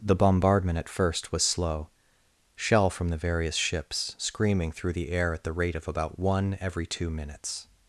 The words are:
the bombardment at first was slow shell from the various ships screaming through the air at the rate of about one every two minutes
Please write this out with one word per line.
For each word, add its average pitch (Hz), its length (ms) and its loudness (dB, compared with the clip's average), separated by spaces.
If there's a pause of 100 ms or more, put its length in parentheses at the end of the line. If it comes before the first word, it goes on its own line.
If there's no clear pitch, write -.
the 101 140 4
bombardment 92 640 4
at - 100 -8
first - 420 -2
was 82 120 0
slow 80 460 -2 (640)
shell 104 340 4
from 87 200 -2
the 85 80 -2
various 82 380 -2
ships - 600 -4
screaming 98 560 0
through 87 220 -4
the 85 180 -4
air 87 220 0
at 78 100 -8
the 80 80 -4
rate 87 240 0
of 80 120 -6
about 80 300 -4
one 95 420 0
every 87 260 -4
two - 240 -6
minutes 73 580 -8 (200)